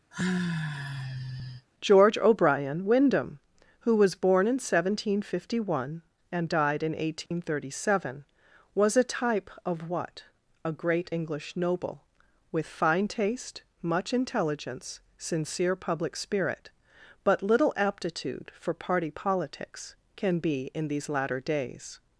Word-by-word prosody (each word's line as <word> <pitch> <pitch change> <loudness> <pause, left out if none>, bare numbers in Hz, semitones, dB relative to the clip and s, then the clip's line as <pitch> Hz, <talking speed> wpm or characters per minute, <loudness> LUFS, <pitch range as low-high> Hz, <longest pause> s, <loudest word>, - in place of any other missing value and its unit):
George 205 +1 +8
O'Brien 165 -6 +4
Wyndham, 240 - +4 0.4
who 230 -1 +3
was 200 -5 +6
born 185 +1 +4
in 250 +3 +2
seventeen 205 -2 +1
fifty 195 +2 -3
one 150 +2 -3 0.3
and 175 -2 -2
died 150 -2 +2
in 160 0 -1
eighteen 160 +2 -4
thirty 145 -5 -5
seven, 170 - 0 0.5
was 210 +3 +4
a 255 - +8
type 235 -5 -1
of 170 -2 -4
what 170 -2 -6 0.4
a 160 - -1
great 170 +2 -1
English 160 -3 -5
noble, 180 -5 -3 0.4
with 160 -2 -2
fine 175 +5 +2
taste, 225 +3 -3 0.2
much 180 +6 -1
intelligence, 160 - -3 0.2
sincere 180 +3 -1
public 170 -4 -4
spirit, 200 -4 -2 0.5
but 195 -1 +4
little 230 +9 +4
aptitude 200 -4 -3
for 170 - -3
party 170 0 -1
politics, 180 -2 -4 0.2
can 185 -5 0
be 140 -5 -2
in 160 -1 -4
these 145 +1 -4
latter 135 -2 -1
days. 145 -3 -5
175 Hz, 120 wpm, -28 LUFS, 155-200 Hz, 0.5 s, George